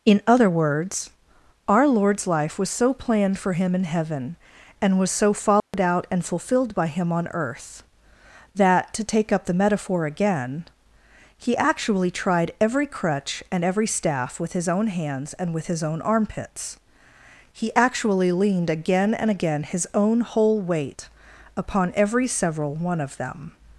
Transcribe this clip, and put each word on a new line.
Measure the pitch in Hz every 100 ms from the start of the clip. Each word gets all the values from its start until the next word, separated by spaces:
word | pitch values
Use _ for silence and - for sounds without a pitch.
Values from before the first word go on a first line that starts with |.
In | - 202
other | - 247 214
words, | 165 156 147 180 - - _ _ _ _ _ -
our | 208 294
Lord's | 226 202 202
life | 190 160 151 -
was | 190
so | - 240
planned | 262 - 220 196 196
for | 202
Him | 175 185
in | 180
heaven | 180 170 160 147 127 170 _ - - _
and | 202 190
was | 185
so | - 208
followed | 208 - 208 _ 196
out | 180 175 -
and | 180
fulfilled | - 175 - 254 254
by | 202 165
Him | 147 175
on | 170 170
earth, | 170 135 127 - - _ _ _ _ - - -
that, | 190 185 180 -
to | -
take | 208 220 214
up | 196 -
the |
metaphor | 180 202 202 - 180 151
again, | 147 202 160 123 147 165 _ _ _ _ - - _
He | - 233
actually | 285 311 - 196 180
tried | - 202 175 170 -
every | 214 262 285
crutch | - 175 143 - - -
and | 185
every | 180 190 220
staff | - 170 139 123 -
with | 170
His | 180 175
own | 175 220
hands | 180 151 135 147 -
and | 175
with | 160 -
His | 165
own | 156 160
armpits; | - 220 214 - 110 - - - _ _ - - - - _
He | - 226 -
actually | 247 - 220 190 180
leaned | 175 208 185 165
again | 160 156 185 202
and | 233 220
again | 190 165 151
His | 151 175 196
own | 208 208 233
whole | 220 226 220 214
weight | 180 165 139 - - - - - - -
upon | - 202 180
every | - 208 240 254
several | - 175 156 147
one | 156 175 175
of | 139 -
them. | 127 170 - _ -